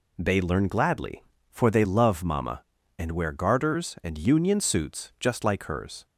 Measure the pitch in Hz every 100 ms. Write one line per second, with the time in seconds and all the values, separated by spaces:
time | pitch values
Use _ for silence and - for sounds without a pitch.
0 | _ - 87 98 87 92 98 101 156 139
1 | 58 - _ _ _ - 120 110 104 98
2 | 117 82 87 73 60 60 _ _ _ -
3 | 82 85 80 71 92 127 156 156 170 -
4 | 87 76 87 156 175 202 - 87 71 -
5 | - _ 127 - 107 98 - 71 50 -
6 | -